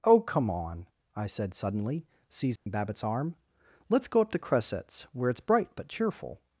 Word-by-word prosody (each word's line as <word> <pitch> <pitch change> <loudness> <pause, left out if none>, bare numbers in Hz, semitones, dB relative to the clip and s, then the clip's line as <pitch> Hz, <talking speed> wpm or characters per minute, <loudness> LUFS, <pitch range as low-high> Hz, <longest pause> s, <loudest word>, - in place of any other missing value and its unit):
"Oh, 230 0 +10
come 150 - +1
on," 85 -1 -5 0.3
I 105 0 -3
said 100 -1 -3
suddenly, 105 +12 -2 0.2
seizing 120 -6 -2
Babbitts' 105 0 -3
arm. 130 +10 -1 0.5
"Let's 245 +5 +4
go 230 - +6
up 220 - 0
to 175 - 0
Cresset's 110 -9 +1
where 125 0 +1
it's 125 - -1
bright 220 -2 +4
but - - -10
cheerful." 225 -2 -3
120 Hz, 175 wpm, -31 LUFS, -, 0.5 s, Oh